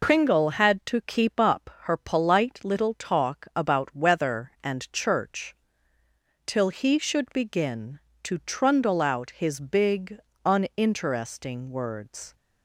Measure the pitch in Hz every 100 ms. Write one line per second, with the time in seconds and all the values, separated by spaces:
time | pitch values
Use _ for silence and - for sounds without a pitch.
0 | - 311 294 170 156 - 208 202 - 240
1 | - - 226 - 214 - - - - 165
2 | - 165 165 185 247 - 196 196 220 226
3 | - 170 131 143 - - 156 139 135 143
4 | 170 175 139 113 127 _ 139 131 - -
5 | - 156 98 - - _ _ _ _ _
6 | _ _ _ _ - 214 190 - 269 294
7 | - 302 269 262 226 175 147 113 110 143
8 | _ _ - 170 - - 262 277 240 180
9 | 147 123 123 - 165 139 135 202 208 202
10 | 185 208 _ _ 185 196 190 - 220 208
11 | 160 123 113 - 135 123 131 131 120 110
12 | 104 - - _ _ _